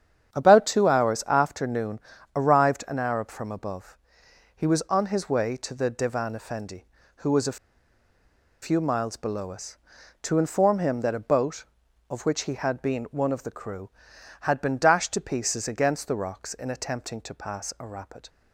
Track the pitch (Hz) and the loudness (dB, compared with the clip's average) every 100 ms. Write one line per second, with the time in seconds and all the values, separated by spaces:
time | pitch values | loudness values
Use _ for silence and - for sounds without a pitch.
0 | _ _ _ 143 156 214 220 214 196 131 | _ _ _ 4 10 10 8 4 6 6
1 | 117 113 - 143 143 - 127 117 110 107 | 4 0 2 2 2 -2 -4 -2 -4 -8
2 | - - - 143 139 143 139 139 - 139 | -14 -20 -8 -2 4 6 6 2 -6 -4
3 | 123 117 107 - 107 104 107 92 - - | -2 -2 -4 -8 -10 -8 -8 -10 -12 -20
4 | _ _ _ _ _ _ 156 160 - 190 | _ _ _ _ _ _ 0 0 2 0
5 | 202 202 - 127 110 127 - 127 127 117 | 0 -4 0 0 0 -4 -10 -4 -4 -2
6 | 127 120 113 110 - 113 104 92 _ _ | -4 -2 -4 -8 -8 -10 -8 -14 _ _
7 | _ _ 143 143 135 - _ _ _ _ | _ _ 2 2 0 -8 _ _ _ _
8 | _ _ _ _ _ _ - 160 156 120 | _ _ _ _ _ _ -2 0 2 0
9 | 113 - 110 104 95 95 - - _ - | -2 -4 -6 -4 -6 -10 -14 -18 _ -20
10 | - _ - 160 160 - 196 202 165 123 | -20 _ -2 0 0 2 2 4 0 0
11 | 117 113 107 139 139 - - _ _ _ | -2 -4 0 2 2 -6 -20 _ _ _
12 | _ 123 156 151 - 131 135 127 135 131 | _ -4 -2 -2 -4 -4 -4 -2 -4 -4
13 | 117 143 139 131 120 - 110 95 95 _ | -6 -2 -2 -2 -6 -10 -10 -10 -12 _
14 | - - - - - 143 143 131 160 170 | -20 -20 -20 -6 -2 0 -2 4 4 4
15 | - 190 - 127 113 117 117 110 139 147 | 0 -6 -4 -4 -4 -4 -6 0 0 0
16 | - 117 95 95 - - 127 123 - 120 | -4 -4 -4 -8 -14 -10 -8 -8 -6 -8
17 | - 113 - 104 - 101 - - 113 98 | -8 -12 -12 -12 -10 -8 -10 -12 -12 -12
18 | 95 - - _ _ | -14 -18 -20 _ _